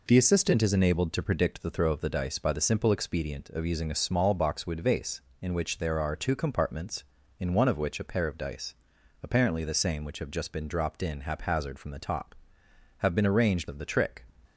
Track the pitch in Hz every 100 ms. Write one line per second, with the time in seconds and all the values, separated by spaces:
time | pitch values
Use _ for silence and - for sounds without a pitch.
0 | - 123 - 202 - 127 107 98 92 85
1 | 85 - - 82 87 - 85 - 82 76
2 | 78 73 67 - 76 73 - 110 113 101
3 | - 87 76 69 - - 82 80 80 76
4 | - 90 95 95 76 - - 82 104 104
5 | - - _ - 90 87 85 - 82 80
6 | 76 78 - 135 156 - 80 76 85 -
7 | - _ _ _ 90 92 131 73 73 -
8 | - 95 80 65 69 - - - _ _
9 | _ _ - 123 123 80 76 76 92 78
10 | 76 - 73 80 - 80 78 85 78 -
11 | 87 73 73 78 - 80 71 65 76 71
12 | - 82 - - - - _ - - _
13 | 98 90 101 101 113 90 80 71 76 -
14 | - - - - -